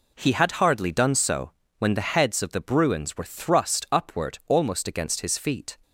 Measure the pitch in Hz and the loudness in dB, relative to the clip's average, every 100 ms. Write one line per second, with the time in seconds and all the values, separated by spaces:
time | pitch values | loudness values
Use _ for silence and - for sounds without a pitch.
0 | _ - 139 123 175 - 180 120 90 82 | _ -2 0 4 2 4 2 2 0 2
1 | 131 135 - 73 65 _ _ _ 107 104 | 2 2 0 -2 -4 _ _ _ 0 0
2 | - 175 135 - 92 95 - 135 160 82 | 0 2 2 0 -4 -6 0 2 2 0
3 | 73 - 87 - - 165 - - - 139 | -4 -8 -12 -8 2 2 2 -4 0 -2
4 | - - 69 - - 156 139 90 - 87 | -2 -4 -4 -6 0 2 2 -2 -4 -4
5 | 78 - 87 - - 123 - - _ | -4 -4 -4 -4 -2 -4 -8 -18 _